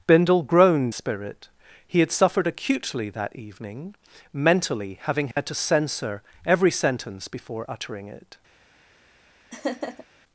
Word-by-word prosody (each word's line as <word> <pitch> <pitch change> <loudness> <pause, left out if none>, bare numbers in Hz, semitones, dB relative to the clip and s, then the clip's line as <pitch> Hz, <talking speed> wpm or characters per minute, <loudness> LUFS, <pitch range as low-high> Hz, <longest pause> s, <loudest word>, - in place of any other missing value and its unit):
Bindle 175 +1 +6
groaned 170 - +5
spirit. 100 -2 -8 0.4
He 175 - 0
had 160 - +4
suffered 185 -1 +3
acutely 145 - -3
that 100 -1 -7
evening, 115 - -13 0.4
mentally 140 - +1
having 150 -1 -1
had 140 +4 -4
to - - -6
censor 145 - -1 0.2
every 185 0 +5
sentence 105 -10 -3
before 115 -2 -10
uttering 100 -1 -10
it. - - -19
145 Hz, 110 wpm, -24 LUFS, 105-175 Hz, 0.4 s, Bindle